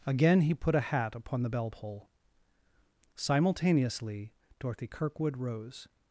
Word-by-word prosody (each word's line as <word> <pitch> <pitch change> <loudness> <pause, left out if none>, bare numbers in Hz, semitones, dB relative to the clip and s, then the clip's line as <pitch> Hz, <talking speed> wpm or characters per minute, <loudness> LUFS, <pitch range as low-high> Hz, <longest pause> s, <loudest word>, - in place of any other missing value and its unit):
Again 160 +7 +6
he 160 +1 +3
put 160 0 0
a - - +6
hat 115 -4 -2
upon 120 +2 -4
the 120 - -1
bell 115 -1 -3
pull. 105 -1 -13 1.1
Simultaneously 140 - +1 0.3
Dorothy 120 -3 -6
Kirkwood 155 +2 -4
rose. 120 0 -8
125 Hz, 130 wpm, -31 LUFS, 115-155 Hz, 1.1 s, Again